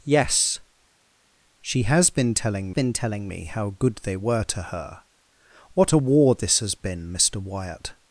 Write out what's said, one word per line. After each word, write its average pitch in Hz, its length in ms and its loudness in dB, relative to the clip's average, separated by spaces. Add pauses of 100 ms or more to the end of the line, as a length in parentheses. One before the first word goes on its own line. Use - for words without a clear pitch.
"Yes, - 560 2 (1000)
she - 240 -2
has 156 260 4
been 120 240 2
telling 98 380 -2
been 127 220 0
telling 104 360 -4
me 90 180 -10
how 104 260 -4
good 123 320 0
they 98 120 -4
were 110 300 -2
to - 180 -6
her. - 400 -10 (720)
What 185 180 4
a 160 60 6
war 139 400 6
this - 240 0
has 104 160 -4
been, 87 360 -8
Mister 92 280 0
Wyatt." 95 540 -10 (160)